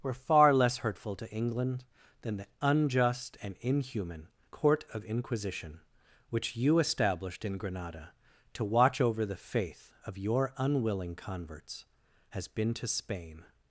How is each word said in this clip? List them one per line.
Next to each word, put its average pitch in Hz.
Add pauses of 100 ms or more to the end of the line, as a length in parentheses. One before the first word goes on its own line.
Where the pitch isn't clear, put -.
were 131
far 151
less 127
hurtful 104
to 110
England 120 (380)
than 104
the 98 (140)
unjust 131
and 98
inhuman 101 (220)
Court 151
of 107
Inquisition, 101 (500)
which -
you 139
established 95
in 98
Granada 87 (420)
to 117
watch 120
over 113
the 98
faith - (120)
of 95
your 123
unwilling 110
converts, 82 (440)
has 95
been 113
to -
Spain. 82 (240)